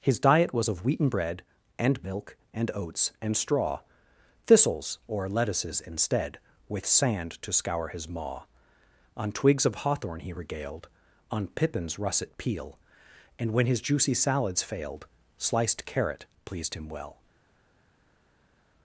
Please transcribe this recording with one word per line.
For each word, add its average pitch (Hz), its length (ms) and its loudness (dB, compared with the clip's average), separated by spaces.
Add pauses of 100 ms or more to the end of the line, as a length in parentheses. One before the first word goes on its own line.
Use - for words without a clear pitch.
"His 127 180 2
diet 156 320 6
was 113 160 0
of 90 160 -2
wheaten 139 260 2
bread, 90 340 -2 (340)
And 131 260 0
milk, 95 320 -8 (200)
and 113 180 -2
oats, 87 380 -4 (100)
and 107 160 0
straw; 92 440 0 (640)
Thistles, 98 500 6 (100)
or 98 220 -2
lettuces 101 500 0
instead, 82 600 -2 (280)
With 104 200 -4
sand 95 560 2
to 95 100 -4
scour 82 360 -2
his 80 180 -10
maw. 78 380 -8 (720)
"On 107 160 -4
twigs 139 360 4
of 107 80 2
hawthorn 98 460 -4
he 90 120 -8
regaled, 80 560 -8 (400)
On 107 180 -2
pippin's 90 520 -2
russet 98 400 -4
peel, 76 400 -4 (580)
And 117 140 -2
when 117 160 4
his 123 120 2
juicy 139 360 2
salads 127 480 0
failed, 76 420 -8 (320)
Sliced - 480 0
carrot 85 400 -2 (200)
pleased - 280 -6
him 78 160 -8
well." 73 320 -10 (1600)